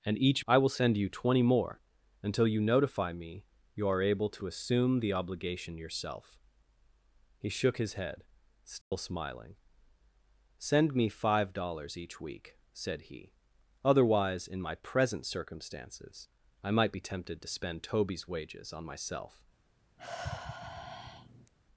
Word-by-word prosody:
"And 105 Hz, 0 st, +1 dB
each 135 Hz, +2 st, +4 dB
I 125 Hz, +2 st, +8 dB
will 135 Hz, 0 st, +6 dB
send 125 Hz, -5 st, +3 dB
you 100 Hz, -2 st, +1 dB
twenty 125 Hz, +4 st, +3 dB
more, 120 Hz, -2 st, +3 dB, 0.4 s
until 105 Hz, +3 st, +3 dB
you 110 Hz, -1 st, +2 dB
notify 110 Hz, -5 st, +3 dB
me 85 Hz, +3 st, -12 dB, 0.3 s
you 105 Hz, -1 st, -1 dB
are 95 Hz, -1 st, +2 dB
able 105 Hz, +1 st, +2 dB
to 95 Hz, -, -8 dB
assume 125 Hz, +7 st, +2 dB
the 105 Hz, -4 st, 0 dB
obligation 90 Hz, -2 st, -4 dB
yourself." 80 Hz, 0 st, -8 dB, 1.0 s
He -, -, -5 dB
shook 130 Hz, -1 st, +2 dB
his 110 Hz, -4 st, -2 dB
head, -, -, -7 dB, 0.4 s
still -, -, -8 dB
smiling. -, -, -8 dB, 1.0 s
"Send 145 Hz, 0 st, +4 dB
me 115 Hz, -3 st, +4 dB
five 105 Hz, -2 st, +2 dB
dollars 85 Hz, -4 st, -6 dB
each 85 Hz, 0 st, -11 dB
week," -, -, -12 dB, 0.2 s
said -, -, -6 dB
he. -, -, -17 dB, 0.5 s
"Otherwise, 110 Hz, -9 st, +5 dB
in 95 Hz, 0 st, -7 dB
my 80 Hz, -3 st, -5 dB
present 125 Hz, +1 st, 0 dB
circumstances, -, -, -9 dB, 0.3 s
I 100 Hz, -, -4 dB
might 110 Hz, -1 st, +4 dB
be 95 Hz, -, -7 dB
tempted 90 Hz, -4 st, -8 dB
to -, -, -16 dB
spend 85 Hz, -2 st, -5 dB
Toby's 100 Hz, -6 st, -1 dB
wages -, -, -8 dB
on 80 Hz, +1 st, -10 dB
myself." 75 Hz, -3 st, -9 dB
105 Hz, 135 wpm, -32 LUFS, 90-125 Hz, 1.0 s, I